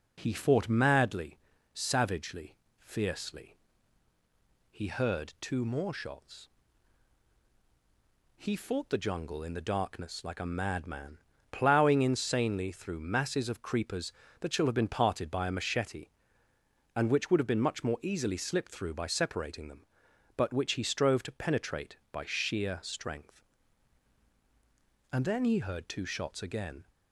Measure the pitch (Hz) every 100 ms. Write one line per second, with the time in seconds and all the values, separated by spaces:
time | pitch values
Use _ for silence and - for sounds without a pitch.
0 | _ - 120 101 - 123 107 113 135 139
1 | 120 92 80 - _ _ _ - - 131
2 | 113 87 - 87 76 _ _ _ - -
3 | 101 85 - 71 - _ _ _ _ _
4 | _ _ _ _ _ _ _ - 87 -
5 | 127 85 78 - - 131 117 127 196 -
6 | 76 67 _ - - _ _ _ _ _
7 | _ _ _ _ _ _ _ _ _ _
8 | _ _ _ _ - 208 - 269 285 123
9 | 104 87 80 73 82 85 82 98 92 -
10 | 87 - 90 85 90 87 98 90 80 73
11 | 71 - _ _ _ - 131 143 147 143
12 | 131 127 - 127 117 98 95 - - 82
13 | 82 113 139 143 120 113 - 120 113 95
14 | - - - - 170 - 147 120 110 -
15 | 117 - 82 92 92 95 - 123 107 78
16 | - _ _ _ _ _ _ _ _ 117
17 | 117 143 - 175 127 113 131 - 123 117
18 | 180 196 117 92 - 180 - - 87 78
19 | 85 - - 92 76 76 76 71 _ _
20 | _ _ _ - 120 123 139 - 113 -
21 | 139 131 - - - 147 - 76 71 -
22 | _ 73 73 - - 110 101 90 - -
23 | - 73 - - _ _ _ _ _ _
24 | _ _ _ _ _ _ _ _ _ _
25 | _ 127 139 233 247 220 95 85 - -
26 | 92 - 80 - 95 107 90 67 - _
27 | _